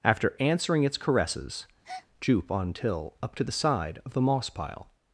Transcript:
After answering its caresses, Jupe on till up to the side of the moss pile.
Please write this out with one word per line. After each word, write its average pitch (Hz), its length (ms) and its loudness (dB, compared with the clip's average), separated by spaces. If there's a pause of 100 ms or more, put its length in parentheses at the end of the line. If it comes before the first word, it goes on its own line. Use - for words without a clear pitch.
After - 360 4
answering 160 440 2
its 139 140 0
caresses, - 680 0 (540)
Jupe 107 300 2
on 92 200 -2
till 85 500 -4
up 110 140 -6
to 143 80 -2
the 131 80 -2
side 92 540 -2
of 131 80 -10
the 131 80 0
moss 131 280 2
pile. - 420 -10 (220)